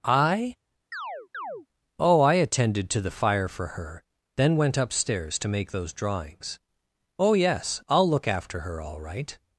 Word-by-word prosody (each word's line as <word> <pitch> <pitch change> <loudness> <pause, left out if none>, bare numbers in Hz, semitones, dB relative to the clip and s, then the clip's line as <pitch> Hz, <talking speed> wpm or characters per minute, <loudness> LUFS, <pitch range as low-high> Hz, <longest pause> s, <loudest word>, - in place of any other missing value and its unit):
"I? 190 - +2 1.4
Oh, 170 -2 +6
I 140 +4 +7
attended 115 - +1
to 110 - +1
the 95 -2 -5
fire 100 +1 0
for - - -8
her, - - -12 0.3
then 150 +5 +4
went 145 -3 +2
upstairs 110 - -1
to 105 - -3
make 100 -1 -4
those 90 -5 -6
drawings." 95 -7 -6 0.6
"Oh, 205 +3 +4
yes; 180 -4 +1
I'll 185 -1 +5
look 145 -7 0
after 90 -3 -3
her, 80 -1 -9
all 75 0 -12
right." 100 - -9
110 Hz, 150 wpm, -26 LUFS, 90-155 Hz, 1.4 s, I